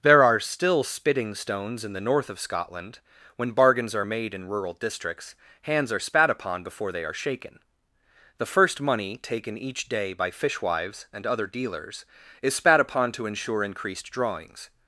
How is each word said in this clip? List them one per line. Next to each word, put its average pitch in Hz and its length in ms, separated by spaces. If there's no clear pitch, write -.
There 147 200
are 113 160
still 175 440
"spitting 123 520
stones" 107 500
in 101 80
the 95 80
north 127 300
of 92 80
Scotland. 87 600
When 123 160
bargains 120 420
are 104 120
made 110 300
in 92 140
rural 95 260
districts, - 640
hands 147 280
are 113 80
spat 160 300
upon 90 340
before 92 300
they 85 100
are 80 100
shaken. - 460
The 117 80
first 185 340
money 113 380
taken 113 400
each 131 320
day 101 240
by 90 180
fishwives 87 800
and - 160
other 110 200
dealers 101 580
is 131 140
spat 160 240
upon 127 340
to 113 140
ensure 104 360
increased 98 460
drawings. 107 600